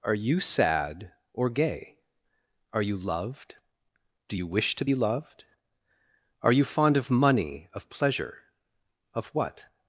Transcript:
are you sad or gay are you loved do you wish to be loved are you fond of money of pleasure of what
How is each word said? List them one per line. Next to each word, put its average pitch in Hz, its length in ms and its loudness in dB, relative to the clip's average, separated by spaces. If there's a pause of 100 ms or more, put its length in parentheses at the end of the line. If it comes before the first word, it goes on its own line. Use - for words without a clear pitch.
are 110 120 0
you 117 240 0
sad 82 720 0 (220)
or 123 160 0
gay 123 500 -4 (720)
are 110 80 0
you 101 160 -2
loved 92 600 -6 (680)
do 104 100 -4
you 90 120 -4
wish 87 300 0
to 143 100 -4
be 135 120 0
loved 123 500 -4 (960)
are 117 100 4
you 135 120 4
fond 151 340 2
of 131 120 -2
money 120 640 2
of - 160 -12
pleasure 131 500 -2 (760)
of 117 140 -4
what 123 400 -4 (220)